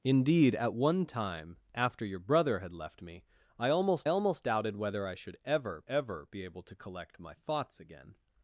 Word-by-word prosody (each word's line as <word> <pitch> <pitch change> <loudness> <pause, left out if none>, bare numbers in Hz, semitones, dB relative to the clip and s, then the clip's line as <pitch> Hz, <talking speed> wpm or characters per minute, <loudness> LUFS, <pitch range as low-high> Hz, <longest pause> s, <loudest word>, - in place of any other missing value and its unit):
Indeed, 135 0 +6
at 115 0 -1
one 155 +10 +2
time, 85 - -6 0.2
after 120 -1 -1
your 95 -2 -7
brother 145 - +3
had 90 -1 -12
left 80 -2 -12
me, 85 +1 -16 0.4
I 120 +3 +1
almost 180 0 +2
almost 195 -1 +1
doubted 110 -1 -1
whether 105 -1 -3
I 95 - -6
should 95 - -14
ever 150 +1 -2
ever 135 -7 -3
be 100 -3 -10
able 90 0 -13
to 95 - -18
collect 90 -3 -14
my - - -15
thoughts - - -5
again. - - -21
110 Hz, 185 wpm, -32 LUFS, 95-145 Hz, 0.4 s, Indeed